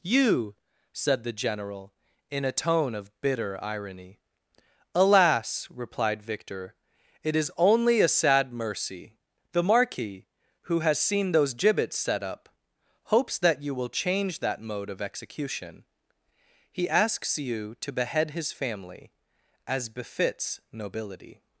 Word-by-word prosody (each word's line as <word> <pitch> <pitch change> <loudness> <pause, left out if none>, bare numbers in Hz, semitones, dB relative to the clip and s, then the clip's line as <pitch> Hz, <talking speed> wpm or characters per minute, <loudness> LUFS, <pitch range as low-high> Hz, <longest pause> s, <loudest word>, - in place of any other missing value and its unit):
"You!" 185 - +3 0.4
said - - +1
the 120 -1 -4
general, 100 -2 -5 0.4
in 140 -1 -3
a 130 - +1
tone 160 -6 +1
of 100 -1 -9
bitter 115 -8 -2
irony. 100 -3 -8 0.8
"Alas!" 180 - +5
replied 110 -3 -3
Victor, 95 -4 -8 0.5
"it 155 0 -1
is 155 -2 +1
only 230 +5 +5
a - - +6
sad 135 -4 +4
mercy. 110 -2 -6 0.3
The 175 0 +2
marquis, 190 - +1 0.3
who 170 -1 0
has 155 -2 +2
seen 200 -3 +2
those 145 -4 +4
gibbets 210 - +2
set - - -1
up, - - -8 0.6
hopes 235 +4 +2
that 170 -5 +3
you 145 -1 -4
will 125 -1 -4
change 185 +1 -1
that - - -2
mode 105 -2 -6
of 100 0 -9
execution. 135 +7 -7 0.9
He 180 -1 -2
asks 215 -5 +2
you 115 -6 -5
to 145 - -6
behead 150 +5 0
his 160 -1 -3
family, 100 -9 -7 0.5
as 130 -3 -2
befits 125 +2 -3
nobility." 105 -2 -10
125 Hz, 130 wpm, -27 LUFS, 105-170 Hz, 0.9 s, a